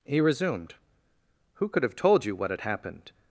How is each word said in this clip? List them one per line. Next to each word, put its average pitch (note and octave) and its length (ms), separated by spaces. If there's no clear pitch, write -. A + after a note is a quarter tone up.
he D3 160
resumed. D3+ 540
"Who - 140
could D#3+ 140
have A#2+ 120
told G3 300
you G2+ 100
what F#2+ 140
had F#2 120
happened? F2+ 500